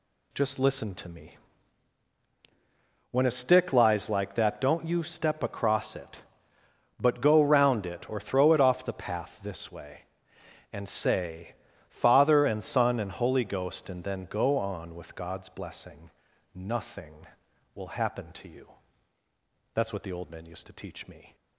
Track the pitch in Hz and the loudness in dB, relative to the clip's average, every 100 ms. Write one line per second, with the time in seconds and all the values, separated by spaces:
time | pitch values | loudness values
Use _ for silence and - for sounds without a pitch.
0 | _ _ _ - 139 - 135 - 107 90 | _ _ _ -4 -4 2 0 0 -6 -8
1 | 90 85 76 - _ _ _ _ _ _ | -12 -14 -18 -20 _ _ _ _ _ _
2 | _ _ _ _ _ _ _ _ _ _ | _ _ _ _ _ _ _ _ _ _
3 | _ 123 131 - - 180 175 131 113 107 | _ 0 0 0 4 4 6 6 6 4
4 | - 101 98 - 107 - 131 165 160 170 | 0 -2 -2 0 0 2 0 0 -2 -4
5 | 156 - 160 151 139 - 113 107 - 82 | -4 -4 -2 -2 -6 0 0 0 -2 -14
6 | 69 - _ _ _ _ _ _ _ _ | -14 -20 _ _ _ _ _ _ _ _
7 | 120 120 143 156 147 147 143 120 90 87 | 0 2 4 6 6 6 4 2 -4 -8
8 | - 107 - 131 151 156 131 123 - - | -8 -8 0 4 6 6 4 2 -4 -8
9 | - 87 85 - 98 92 - 85 73 71 | -6 -6 -6 -12 -10 -10 -12 -12 -14 -18
10 | _ _ _ _ - - _ 104 98 - | _ _ _ _ -20 -20 _ -10 -6 0
11 | 139 101 87 82 85 _ _ _ _ - | 2 2 0 -8 -16 _ _ _ _ 2
12 | 120 131 143 151 143 107 - 131 120 120 | 6 6 6 4 4 0 0 2 2 2
13 | 98 92 123 131 107 98 92 - - 90 | -4 -2 0 2 0 -4 -4 -6 -8 -6
14 | 90 95 92 104 127 143 98 87 82 82 | -6 -6 -4 0 0 0 -2 -6 -8 -12
15 | 85 - 90 95 95 - 87 - - 80 | -14 -8 -6 -6 -10 -10 -10 -10 -14 -16
16 | 80 _ _ _ _ 92 95 117 - - | -20 _ _ _ _ -12 -4 -6 -6 -14
17 | 78 76 - _ _ _ _ - 92 - | -14 -18 -20 _ _ _ _ -14 -12 -4
18 | 110 - 82 - 90 76 - - _ _ | -4 -4 -14 -16 -16 -18 -20 -20 _ _
19 | _ _ _ _ _ _ _ - 117 101 | _ _ _ _ _ _ _ -4 -4 -6
20 | 98 90 82 82 82 85 - - 98 - | -6 -8 -8 -12 -14 -18 -18 -14 -14 -12
21 | - 80 - _ _ | -16 -18 -20 _ _